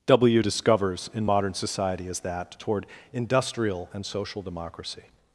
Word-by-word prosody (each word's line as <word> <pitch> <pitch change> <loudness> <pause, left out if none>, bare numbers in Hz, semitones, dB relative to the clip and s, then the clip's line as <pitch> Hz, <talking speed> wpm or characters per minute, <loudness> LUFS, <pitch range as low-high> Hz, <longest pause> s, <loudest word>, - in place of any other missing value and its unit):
W. 120 -3 +8
discovers 100 -3 +3
in 110 -2 -2
modern 100 -2 +2
society 95 -3 -2
is 90 0 -4
that 90 -1 -7
toward 100 -4 -2 0.3
Industrial 120 -7 0
and 100 -1 -8
Social 100 +1 -5
Democracy. 85 -3 -10
100 Hz, 135 wpm, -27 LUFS, 90-110 Hz, 0.3 s, W